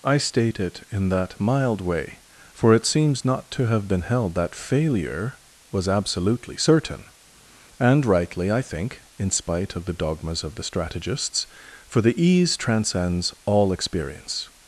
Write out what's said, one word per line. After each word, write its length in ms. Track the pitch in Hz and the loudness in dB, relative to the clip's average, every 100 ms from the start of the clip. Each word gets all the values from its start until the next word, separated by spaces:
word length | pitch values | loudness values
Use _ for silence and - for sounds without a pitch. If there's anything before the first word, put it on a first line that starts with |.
I 140 | 135 143 | 0 0
state 420 | - 127 117 110 | 2 0 0 0
it 220 | 90 - - | -6 -6 -8
in 200 | 101 95 | -2 0
that 300 | 92 92 - | 0 -2 -2
mild 400 | 101 139 131 104 | 0 2 0 0
way, 400 | 90 82 67 - - - - | -2 -2 -4 -14 -20 -20 -20
for 200 | - 117 | 2 6
it 120 | 113 | 6
seems 400 | - 151 151 131 | 4 2 2 2
not 260 | 127 131 - | -2 -4 -6
to 160 | - 120 | -4 0
have 220 | 110 101 | 0 0
been 140 | 92 | -2
held 300 | 87 123 101 | 0 0 0
that 200 | 87 85 | -2 -4
failure 840 | - - 131 160 113 69 71 117 - - - _ | -6 -2 0 2 0 -2 -4 -8 -10 -20 -20 _
was 160 | 98 92 | -2 0
absolutely 680 | 98 98 - 92 120 - | 0 0 -2 0 -2 -4
certain; 560 | - - 156 - 73 - - - - - - - - | -2 4 4 2 -12 -16 -20 -20 -20 -20 -20 -20 0
and 240 | 123 143 | 4 4
rightly, 440 | 127 90 87 - 92 | 4 2 2 -2 -2
I 120 | 113 | -2
think, 400 | - 78 110 - - - | -2 -6 -8 -10 -20 -6
in 120 | 95 | -4
spite 460 | - - 85 98 | -2 -2 -4 -4
of 120 | 90 90 | -6 -8
the 60 | |
dogmas 520 | 82 80 78 80 82 | -4 -4 -4 -6 -6
of 100 | 78 | -8
the 80 | - | -10
strategists, 840 | - 92 82 87 87 - - - - - - - | -8 -6 -6 -6 -6 -6 -4 -6 -8 -16 -20 -20
for 160 | - 120 | -2 2
the 140 | 110 | 2
ease 400 | - 170 180 175 | 4 4 4 2
transcends 800 | - - 110 107 92 90 87 87 - | 0 0 0 0 -2 0 0 -4 -6
all 280 | - 104 101 | 0 2 2
experience. 760 | 90 - 90 71 69 - - - - | 0 -4 -4 -6 -10 -10 -10 -10 -16